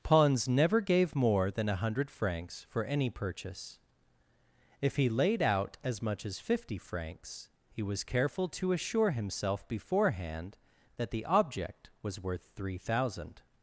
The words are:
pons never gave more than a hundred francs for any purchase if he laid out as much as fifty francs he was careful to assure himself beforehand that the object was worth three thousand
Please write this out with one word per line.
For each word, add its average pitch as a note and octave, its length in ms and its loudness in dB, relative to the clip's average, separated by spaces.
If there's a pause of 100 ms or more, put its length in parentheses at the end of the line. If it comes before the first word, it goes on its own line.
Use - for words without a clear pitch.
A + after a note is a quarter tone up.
pons D3 460 6
never E3 320 4
gave F3+ 340 2
more G#2 360 4
than G#2+ 180 -2
a G2+ 60 2
hundred A2 340 -2
francs F2+ 600 -4
for A2+ 140 -2
any C#3 260 0
purchase - 720 -8 (1000)
if C3+ 140 0
he C3 140 4
laid E3 320 2
out G#2+ 420 2
as A#2 180 -4
much G#2+ 240 -2
as G2 140 -6
fifty A#3 380 -4
francs - 720 -10 (200)
he - 140 -6
was G2+ 200 -4
careful D3 480 0
to F#3 240 -2
assure G#3+ 380 0
himself G2+ 560 -2
beforehand G2 920 -2 (400)
that A#2 140 -4
the A2 140 -4
object D#3+ 680 0 (100)
was F#2+ 200 -6
worth F2+ 340 -4
three F#2+ 240 -4
thousand A2 640 -4 (200)